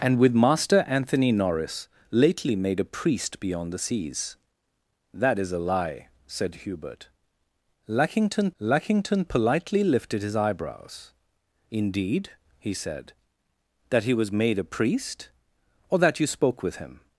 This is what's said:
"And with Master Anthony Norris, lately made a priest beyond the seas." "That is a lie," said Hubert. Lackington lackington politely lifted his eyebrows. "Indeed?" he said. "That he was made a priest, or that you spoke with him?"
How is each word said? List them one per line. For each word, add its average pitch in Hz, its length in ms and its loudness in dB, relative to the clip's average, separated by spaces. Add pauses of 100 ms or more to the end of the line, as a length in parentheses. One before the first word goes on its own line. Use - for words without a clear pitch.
"And 127 160 2
with 123 160 6
Master 147 540 4
Anthony 135 440 0
Norris, 90 560 -2 (220)
lately 131 460 2
made 95 240 0
a 95 60 -2
priest - 540 -4
beyond 87 320 -4
the 90 60 -8
seas." - 580 -6 (800)
"That 117 240 0
is 95 140 -4
a 90 80 -2
lie," 85 480 -2 (180)
said 90 300 -6
Hubert. 76 540 -12 (800)
Lackington 190 640 0 (100)
lackington 190 640 0
politely 151 600 0
lifted 117 360 2
his 104 140 -4
eyebrows. 80 760 -4 (580)
"Indeed?" 104 600 -2 (280)
he 101 140 -4
said. 76 400 -8 (760)
"That 117 140 4
he 123 100 2
was 110 200 0
made 107 260 2
a 90 60 -2
priest, - 640 -2 (600)
or 185 100 2
that 165 200 4
you 151 80 2
spoke - 340 0
with 87 160 -4
him?" 65 240 -14 (180)